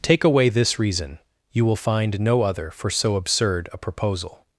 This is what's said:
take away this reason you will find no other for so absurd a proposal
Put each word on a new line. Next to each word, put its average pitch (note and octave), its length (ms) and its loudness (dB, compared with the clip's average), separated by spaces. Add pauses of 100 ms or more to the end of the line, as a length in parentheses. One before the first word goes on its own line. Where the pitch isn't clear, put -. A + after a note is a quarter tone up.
take E3 220 2
away C#3 260 4
this A#2 300 0
reason F2+ 400 -4 (320)
you A#2 120 2
will A2+ 120 4
find A2 480 0
no A#2 200 2
other F2+ 300 -4
for - 180 -6
so G#2 280 0
absurd F2+ 560 -2
a F#2+ 40 -14
proposal F#2 680 -6 (120)